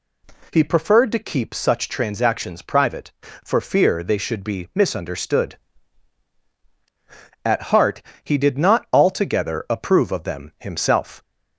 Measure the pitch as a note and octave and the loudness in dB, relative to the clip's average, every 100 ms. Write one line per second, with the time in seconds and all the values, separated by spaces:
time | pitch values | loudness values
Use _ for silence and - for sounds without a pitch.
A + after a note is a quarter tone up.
0 | _ _ - - - E3+ D3 E3 - A3 | _ _ -20 -20 -2 0 2 0 4 4
1 | B3 A3 - C#3 A2 - - A#2+ - - | 4 -2 -4 -4 -4 -2 -2 0 -4 -4
2 | A2 G#2 A#2+ A2 G#2 E2+ - C#3+ C3+ D#2+ | -6 0 -2 -2 -8 -12 -2 0 0 -4
3 | - _ - - - B2 - F#3+ D3+ E2+ | -14 _ -20 -20 -2 -2 0 2 2 0
4 | E2+ G2+ - G#2+ G2 F#2+ F2 F#3+ G3+ G#2 | -2 -2 -2 -6 -4 -6 -6 -2 -2 -2
5 | G#2 F2+ - C#3 E2 - _ _ _ _ | -8 -8 -2 -2 -2 -8 _ _ _ _
6 | _ _ _ _ _ _ _ _ _ _ | _ _ _ _ _ _ _ _ _ _
7 | _ - - _ A2+ C#3+ - G#3 A#2+ - | _ -20 -20 _ -2 -2 2 2 2 -2
8 | - - - C#3+ C#3+ C3 F3 A3 _ C3 | -18 -20 -4 0 2 2 2 2 _ 4
9 | F3 - E3+ G2+ D#2+ D#2+ - A2+ - F#3 | 4 0 -2 0 -2 -6 -4 -6 2 2
10 | G2+ F#2 F2 C#2+ D2 _ G2+ F2 - A2 | 2 -4 -4 -8 -12 _ -10 -4 0 0
11 | - - _ _ _ | 0 -20 _ _ _